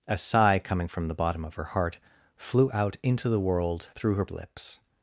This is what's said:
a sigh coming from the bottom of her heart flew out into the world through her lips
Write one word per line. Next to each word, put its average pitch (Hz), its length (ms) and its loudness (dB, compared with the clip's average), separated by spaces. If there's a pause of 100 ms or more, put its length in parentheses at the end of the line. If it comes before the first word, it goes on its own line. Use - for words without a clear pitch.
a 107 100 0
sigh 104 400 4
coming 90 300 -2
from 82 220 -4
the 80 60 -4
bottom 82 300 -2
of 80 80 -12
her - 240 -6
heart 85 220 0 (360)
flew 131 380 2
out 104 300 0
into 123 260 0
the 113 100 2
world 87 560 0
through 107 200 0
her 98 140 0
lips - 480 -12 (240)